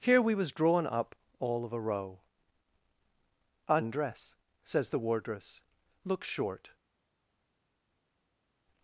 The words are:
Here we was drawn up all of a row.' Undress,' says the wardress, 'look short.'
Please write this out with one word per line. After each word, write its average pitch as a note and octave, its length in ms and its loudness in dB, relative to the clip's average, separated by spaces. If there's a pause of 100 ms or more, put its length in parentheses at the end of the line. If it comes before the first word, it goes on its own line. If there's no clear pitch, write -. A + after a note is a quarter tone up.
Here B3 180 6
we A3 140 2
was F#3+ 180 0
drawn E3 360 2
up A#2 280 -2 (240)
all A#2+ 240 -2
of A2+ 80 -6
a A#2 80 -4
row.' G2 420 -4 (1500)
Undress,' C3 680 0 (280)
says C#3+ 260 0
the D3+ 80 -2
wardress, A2+ 640 -4 (420)
'look F#3 200 -4
short.' - 480 -6 (2250)